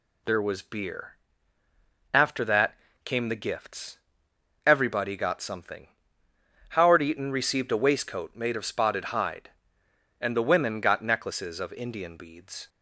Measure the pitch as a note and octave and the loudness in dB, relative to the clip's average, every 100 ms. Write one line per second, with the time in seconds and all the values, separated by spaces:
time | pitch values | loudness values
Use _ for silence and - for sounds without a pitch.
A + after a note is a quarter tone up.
0 | _ _ - A2 G#2 F#2 - G#2+ F#2+ E2 | _ _ -2 0 0 -6 -8 -8 -6 -8
1 | - _ _ _ _ _ _ _ _ _ | -14 _ _ _ _ _ _ _ _ _
2 | _ C3+ D3 - A2 G#2 A2 _ _ _ | _ 4 4 0 2 4 2 _ _ _
3 | - B2+ A#2 A2+ G#2+ E2 - - - - | -4 -4 -2 -4 -4 -6 -10 -14 -14 -16
4 | _ _ _ _ _ _ - C#3+ B2 G#2 | _ _ _ _ _ _ 4 6 4 0
5 | G2 G2 F#2+ - - F#2 - - - _ | -4 -2 -2 -2 -6 -10 -10 -16 -16 _
6 | _ _ _ _ _ _ - - F3 E3+ | _ _ _ _ _ _ -4 4 6 6
7 | C#3+ C#3 C#3 C3+ - C3+ B2+ A2 C3+ C#3 | 4 -2 -4 -2 0 -2 0 2 2 2
8 | - F#2+ E2 A2+ A#2 A2+ - - A2 G2 | -2 -6 -10 -6 -4 -4 -4 0 0 0
9 | F2+ A#2 F#2 D#2+ - _ _ _ _ _ | -4 -4 -4 -6 -18 _ _ _ _ _
10 | _ _ A#2+ A#2 A#2 F3 B2 A2 G#2 G#2 | _ _ -2 0 4 4 4 0 2 2
11 | A2 A2+ G2+ - F2+ E2 F2 - A#2+ A2+ | 0 -2 -2 -6 -8 -6 -8 -8 -8 -8
12 | F2 E2 E2+ E2+ F#2 - - _ | -10 -12 -18 -18 -16 -14 -16 _